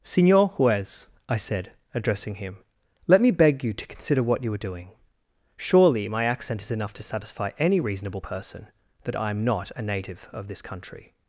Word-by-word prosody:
"Señor 195 +2 +5
Juez," 110 - 0 0.2
I - - 0
said, - - -3 0.2
addressing 105 0 -2
him, 100 -1 -10 0.5
"let 190 +4 +8
me 250 +1 +6
beg 150 - +4
you 115 -3 -2
to - - -8
consider 135 -4 0
what 120 +1 0
you 115 -3 -3
are - - -3
doing. 90 -3 -9 0.7
Surely 160 - +5
my 115 +1 -1
accent 120 -2 -2
is 105 - -6
enough 105 -2 -4
to - - -8
satisfy 105 -2 -5
any 180 +5 +3
reasonable 100 - -4
person - - -9 0.4
that - - -5
I 110 -1 -2
am 105 +2 -3
not 105 -6 -1
a 120 - -6
native 95 -3 -6
of 100 -2 -10
this 100 - -6
country. - - -14
110 Hz, 185 wpm, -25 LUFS, 100-135 Hz, 0.7 s, let